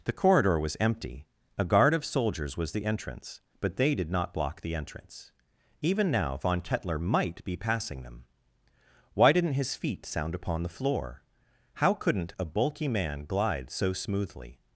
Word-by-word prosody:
The -, -, -1 dB
corridor 185 Hz, -, +5 dB
was 75 Hz, 0 st, -3 dB
empty. 105 Hz, -, -2 dB, 0.3 s
A -, -, +1 dB
guard 145 Hz, +2 st, +7 dB
of 165 Hz, -2 st, 0 dB
soldiers 90 Hz, -, -1 dB
was 85 Hz, -2 st, -3 dB
the 105 Hz, -1 st, -4 dB
entrance, 110 Hz, 0 st, -5 dB, 0.2 s
but -, -, -2 dB
they 140 Hz, +3 st, +3 dB
did 90 Hz, -, -3 dB
not 90 Hz, -1 st, -1 dB
block 75 Hz, 0 st, -3 dB
the 80 Hz, -, -5 dB
entrance. 75 Hz, -3 st, -9 dB, 0.5 s
Even 190 Hz, +5 st, +2 dB
now 70 Hz, -, 0 dB
Von 90 Hz, +3 st, 0 dB
Kettler 85 Hz, -1 st, -2 dB
might 85 Hz, +1 st, 0 dB
be 90 Hz, -, -4 dB
passing 110 Hz, -, -3 dB
them! -, -, -16 dB, 0.9 s
Why -, -, +9 dB
didn't 170 Hz, -2 st, +2 dB
his 135 Hz, -1 st, -1 dB
feet -, -, -5 dB
sound 80 Hz, +3 st, -3 dB
upon 85 Hz, -2 st, -3 dB
the 85 Hz, -, -4 dB
floor? 85 Hz, -, -3 dB, 0.5 s
How -, -, +4 dB
couldn't 90 Hz, 0 st, -1 dB
a 95 Hz, -, -1 dB
bulky 120 Hz, -, -1 dB
man 80 Hz, -, -2 dB
glide 95 Hz, -7 st, -1 dB
so 95 Hz, -, 0 dB
smoothly? 95 Hz, -11 st, -5 dB
90 Hz, 170 wpm, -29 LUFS, 80-115 Hz, 0.9 s, Why